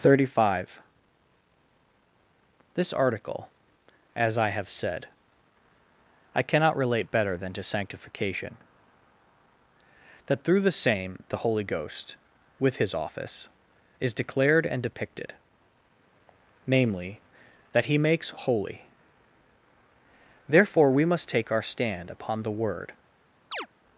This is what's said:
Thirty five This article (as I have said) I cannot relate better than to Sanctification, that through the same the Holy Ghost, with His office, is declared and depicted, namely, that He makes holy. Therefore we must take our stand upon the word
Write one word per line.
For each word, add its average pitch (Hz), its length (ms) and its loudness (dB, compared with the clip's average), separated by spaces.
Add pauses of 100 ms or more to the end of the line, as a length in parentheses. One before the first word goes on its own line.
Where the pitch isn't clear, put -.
Thirty 135 460 4
five 92 320 -4 (1900)
This 175 180 -2
article - 580 -2 (680)
(as 113 200 0
I 110 140 2
have 98 180 -6
said) - 380 -4 (1300)
I 135 80 0
cannot 156 340 2
relate 120 360 0
better 101 260 0
than 92 160 -10
to 104 80 -8
Sanctification, - 960 -6 (1700)
that - 180 0
through 190 180 4
the 190 100 4
same 92 460 0 (120)
the - 160 -4
Holy 110 180 0
Ghost, - 520 -8 (440)
with 135 180 0
His 104 180 0
office, - 520 -8 (520)
is 123 160 -2
declared 151 520 2
and 139 140 -4
depicted, - 520 -8 (1300)
namely, 110 540 0 (540)
that 120 120 2
He 147 140 2
makes 156 360 0
holy. - 500 -4 (1600)
Therefore 160 400 6
we 139 160 4
must 175 240 0
take 117 220 0
our 110 100 2
stand 104 480 -4
upon - 320 -6
the 110 80 -4
word 104 440 -4 (1040)